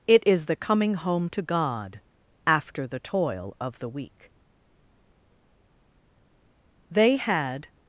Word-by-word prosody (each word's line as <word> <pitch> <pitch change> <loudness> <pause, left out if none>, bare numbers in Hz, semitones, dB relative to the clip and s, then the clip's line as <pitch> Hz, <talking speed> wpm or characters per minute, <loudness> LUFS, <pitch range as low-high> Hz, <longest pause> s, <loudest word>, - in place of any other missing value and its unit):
It 225 0 +8
is 180 -6 +4
the 165 - +1
coming 215 +3 +1
home 175 -1 -2
to 200 - -4
God 130 - -3 0.4
after 150 -3 +2
the 130 +1 -8
toil 125 - -3
of 125 -1 -7
the 120 - -7
week. 135 0 -13 2.6
They 225 +9 +5
had 150 - -2
160 Hz, 115 wpm, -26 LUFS, 130-195 Hz, 2.6 s, It